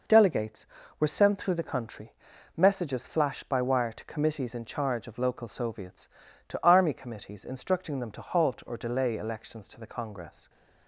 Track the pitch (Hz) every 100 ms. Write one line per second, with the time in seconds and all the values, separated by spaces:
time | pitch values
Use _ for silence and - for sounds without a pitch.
0 | _ 220 196 120 107 - - - - _
1 | 147 - 202 202 - 170 160 131 117 -
2 | 110 _ - - - - 190 196 151 127
3 | - 160 143 - - 127 127 127 120 -
4 | - - 156 147 123 120 117 - 139 120
5 | 113 110 127 120 113 - 117 110 92 -
6 | - - - - _ - 170 185 180 131
7 | 123 107 - 104 - 127 - 185 - 139
8 | 117 113 - 175 151 - - 117 117 123
9 | 127 107 110 110 - 113 - - 113 -
10 | 110 98 82 - - _ _ _